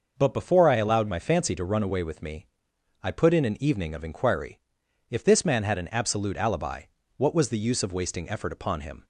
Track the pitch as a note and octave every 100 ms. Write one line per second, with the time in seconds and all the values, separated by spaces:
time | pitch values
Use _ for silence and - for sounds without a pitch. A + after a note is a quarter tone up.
0 | _ _ C#3 A2+ - F3+ E3 A2+ G#2+ A2+
1 | G#2+ F2 - F3 - F2+ F2 G#2+ G2 F#2
2 | E2 D2+ D#2+ D#2 - _ _ _ _ _
3 | G2 - E3 E3+ B2 G#2 C#3+ A2 D#2+ D#2
4 | D#2+ - B2 E2+ C#2+ - _ _ _ _
5 | _ A#2+ - G#3+ - A#2+ G#2 F#2 E2+ A#2
6 | A#2 G#2 G2+ F2+ A2 F2 D2 C2+ - _
7 | _ - B2 E3 C#3 A2+ A2 B2 G2+ F#2
8 | F2+ F#2 D#2+ G#2+ F2 D#2 G#2+ E2 D2+ -